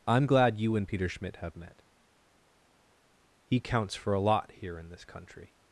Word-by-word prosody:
I'm 120 +5 +4
glad 130 -5 +5
you 110 +1 0
and 100 -2 -2
Peter 95 -4 -3
Schmidt - - -10
have - - -12
met. - - -19 1.6
He 125 - 0
counts 115 -4 -2
for 100 - -3
a 100 - +1
lot 110 +2 +1
here 85 -4 -12
in 85 +1 -17
this 90 - -18
country. - - -19
110 Hz, 180 wpm, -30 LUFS, 95-120 Hz, 1.6 s, glad